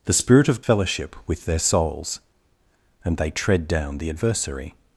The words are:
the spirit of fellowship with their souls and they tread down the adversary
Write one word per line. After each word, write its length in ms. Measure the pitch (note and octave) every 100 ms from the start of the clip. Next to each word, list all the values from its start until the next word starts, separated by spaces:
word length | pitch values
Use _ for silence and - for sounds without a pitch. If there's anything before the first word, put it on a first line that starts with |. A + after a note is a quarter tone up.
the 80 | -
spirit 360 | F#2 - B2+ D3
of 140 | A2+
fellowship 560 | - G#2 F#2 - C#2+ - -
with 180 | E2+ -
their 140 | E2
souls 600 | - F#2 D#2+ D2 D#2 - _ _ _ _ _ _ _ _ -
and 120 | E2
they 120 | D#2+
tread 380 | - - F#2 D#2
down 300 | E2 C#2+ C#2+
the 120 | D#2+
adversary 640 | D#2 A2+ G#2 - C2+ D2+ - _